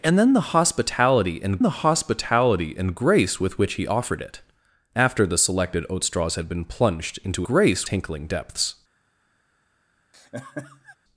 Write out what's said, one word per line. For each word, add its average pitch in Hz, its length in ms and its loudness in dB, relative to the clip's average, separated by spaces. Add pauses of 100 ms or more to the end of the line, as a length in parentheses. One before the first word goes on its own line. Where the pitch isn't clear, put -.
And 165 140 4
then 240 160 6
the 226 180 2
hospitality 123 920 2
and 98 180 0
the 220 180 0
hospitality 117 960 0
and 92 160 -2
grace 143 460 2
with 95 180 -2
which 101 160 0
he 90 120 -4
offered 104 360 -2
it, - 180 -14 (540)
after 120 320 2
the 85 100 -2
selected 90 540 0
oat 92 140 -4
straws 82 320 -2
had 82 120 -6
been 85 160 -6
plunged 87 580 -2
into 90 220 -4
grace 143 460 2
tinkling 82 440 -6
depths! - 520 -6 (2500)